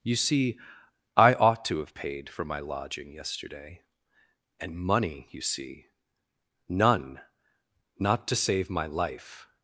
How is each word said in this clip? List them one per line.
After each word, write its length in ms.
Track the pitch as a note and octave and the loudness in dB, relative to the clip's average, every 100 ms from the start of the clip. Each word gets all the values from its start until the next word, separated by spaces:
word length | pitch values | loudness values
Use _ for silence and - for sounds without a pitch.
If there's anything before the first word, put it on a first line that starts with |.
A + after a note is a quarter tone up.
You 120 | A2+ | -2
see, 420 | A#2+ - C#3+ B2+ - - - _ _ _ | 0 2 2 0 -4 -16 -20 _ _ _
I 180 | - A#2 | 8 8
ought 280 | B2+ A2+ A2+ | 8 4 4
to 140 | - D#2+ | -4 -4
have 140 | D2+ | -4
paid 360 | - D2 C#2 C#2+ | -8 -8 -8 -10
for 140 | - | -10
my 160 | D2+ D2 | -6 -6
lodging 540 | D2 C#2 C#2 - C#2+ | -6 -8 -8 -10 -12
yesterday, 680 | D2+ D2 - - C#2+ D2+ E2+ _ _ _ _ _ _ _ _ | -12 -10 -10 -10 -12 -14 -18 _ _ _ _ _ _ _ _
and 180 | - E2+ | -10 -6
money, 500 | F#2 G#2+ F#2+ C#2+ C2 | 2 2 2 -6 -14
you 100 | C#2 | -8
see!... 460 | - - C2 C2 _ _ _ _ _ _ _ _ - | -6 -6 -8 -14 _ _ _ _ _ _ _ _ -6
None! 520 | F#2 A2 G2+ C2+ C2 - _ _ _ _ _ _ _ | 4 6 4 -2 -16 -20 _ _ _ _ _ _ _
Not 300 | G2 A#2 - | 0 0 -2
to 80 | B2 | -4
save 340 | - F#2+ F2+ | 0 -2 -2
my 160 | F2+ D#2 | -4 -4
life!" 640 | D#2+ E2 C2 - - - _ | -4 -4 -6 -16 -20 -20 _